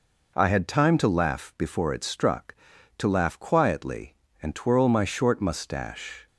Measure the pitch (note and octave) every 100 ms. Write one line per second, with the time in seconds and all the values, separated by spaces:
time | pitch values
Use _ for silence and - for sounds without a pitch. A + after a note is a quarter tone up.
0 | _ _ _ - F#2 G2+ F2 D3 D3+ E3
1 | A#2+ E2+ E2 C2+ - - E2 - D#2+ B1
2 | - - B2 B1 - _ _ - _ -
3 | G#2+ F#2+ E2+ - - E3 C3+ D2+ C2+ A1+
4 | A#1 _ _ _ D#2 - B2 B2 C3 A2+
5 | G2+ - B2 A#2+ F#2 D2+ - C#2 A#1 -
6 | - - -